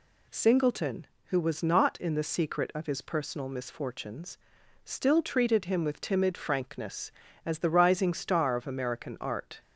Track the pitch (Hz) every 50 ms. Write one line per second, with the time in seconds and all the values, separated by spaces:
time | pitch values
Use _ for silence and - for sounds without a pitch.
0 | _ _ _ _ _ _ - - - 226 247 262 262 254 - - 175 135 113 -
1 | 160 _ _ _ _ _ 185 180 160 165 151 - - 160 165 190 269 - - -
2 | - 170 156 147 151 - - - 160 - - - 135 - - 151 160 - 139 -
3 | - - - 156 143 - - 151 135 135 135 127 123 - - - 147 127 120 -
4 | - 107 107 135 175 - - _ _ _ _ _ - - - - _ - - -
5 | - 262 302 330 320 - - 254 247 226 226 208 180 175 190 175 160 151 151 -
6 | - - 202 190 190 185 180 - - - 143 135 127 _ - - 113 98 - -
7 | - - _ - - - - - _ 165 160 - - 165 160 175 175 180 185 185
8 | 196 180 170 - - - 190 170 151 131 123 123 - 139 131 135 127 123 120 -
9 | - 131 113 - - 135 120 - - _ - - _ _ _